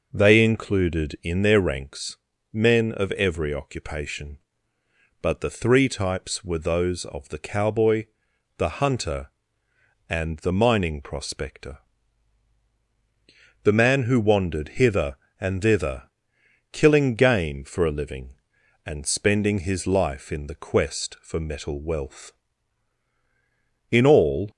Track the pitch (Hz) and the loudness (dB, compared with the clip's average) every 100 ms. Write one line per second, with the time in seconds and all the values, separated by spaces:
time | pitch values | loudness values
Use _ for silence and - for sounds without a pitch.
0 | _ 104 104 113 113 110 - 98 90 82 | _ 4 8 8 6 2 0 0 2 0
1 | 76 - 85 90 104 107 85 67 69 - | -4 -6 -4 0 4 4 2 -4 -10 -14
2 | - - _ _ _ 110 117 117 113 - | -14 -16 _ _ _ 0 4 4 2 -4
3 | 98 - 98 82 73 71 - - - 76 | -4 -2 -2 -2 -6 -6 -10 -14 -10 -10
4 | 73 - 73 71 _ _ _ _ _ _ | -8 -10 -12 -16 _ _ _ _ _ _
5 | _ _ 87 73 73 - 117 131 131 - | _ _ -6 -4 -6 -4 2 2 2 -2
6 | 95 92 - - 87 82 82 85 90 90 | -4 -4 -8 -12 -6 -6 -2 -2 -2 -4
7 | - 76 - 76 - 104 107 110 110 110 | -10 -14 -14 -14 -8 -4 -2 2 2 2
8 | 107 _ _ _ _ - 87 - 139 127 | -4 _ _ _ _ -6 -6 -2 -2 -2
9 | - 71 67 _ _ _ _ _ _ _ | -4 -8 -10 _ _ _ _ _ _ _
10 | _ 82 80 78 90 92 120 110 85 73 | _ -4 -4 -4 -4 2 2 2 -2 -6
11 | - 67 - - 69 - - 71 _ _ | -10 -10 -10 -10 -12 -12 -18 -18 _ _
12 | _ _ _ _ _ _ _ _ _ _ | _ _ _ _ _ _ _ _ _ _
13 | _ _ _ _ _ _ - 104 120 139 | _ _ _ _ _ _ 2 4 4 2
14 | 117 131 107 104 90 78 73 - 127 98 | 2 2 4 2 2 -4 -8 2 2 2
15 | 73 - _ _ 95 95 110 104 73 65 | -2 -8 _ _ -6 0 2 2 0 -8
16 | - _ _ _ _ _ _ - 156 151 | -14 _ _ _ _ _ _ 4 6 6
17 | 139 110 127 110 80 69 69 - 82 73 | 2 4 4 4 -2 -6 -10 -2 -2 -2
18 | 71 67 64 65 _ _ _ _ - 76 | -8 -10 -14 -20 _ _ _ _ -10 -8
19 | 73 - 104 104 104 104 82 92 95 95 | -6 -2 0 2 0 -2 -2 -4 0 0
20 | 82 69 - 80 73 73 - 107 76 - | 0 -4 -10 -10 -10 -14 -2 0 0 -6
21 | - - - 85 80 73 - 73 78 80 | -12 -14 -10 -8 -6 -8 -8 -8 -6 -6
22 | 67 - - _ _ _ _ _ _ _ | -6 -14 -20 _ _ _ _ _ _ _
23 | _ _ _ _ _ _ _ _ _ 117 | _ _ _ _ _ _ _ _ _ 4
24 | 135 139 78 69 104 | 6 6 4 -2 -6